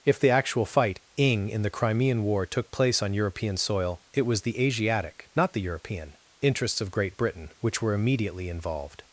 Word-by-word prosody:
If 140 - +4
the 140 -2 +6
actual 125 -3 +3
fight 95 0 +2
ing 120 -8 +3
in 110 0 -3
the 105 - 0
Crimean 120 +1 +1
war 100 -3 0
took 125 +7 -4
place 125 -4 +3
on 100 -1 -2
European 105 0 -2
soil, 90 -2 0
it 140 - +3
was 115 -4 +1
the 115 +4 -4
Asiatic, 115 -5 0
not 180 +4 +3
the 110 - -3
European, 85 -3 -8 0.3
interests 130 -5 +2
of 110 -4 -4
Great 95 0 -2
Britain 85 -9 -3
which 115 -1 -1
were 110 -2 +1
immediately 105 -5 -1
involved. 80 -4 -8
105 Hz, 190 wpm, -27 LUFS, 95-120 Hz, 0.3 s, the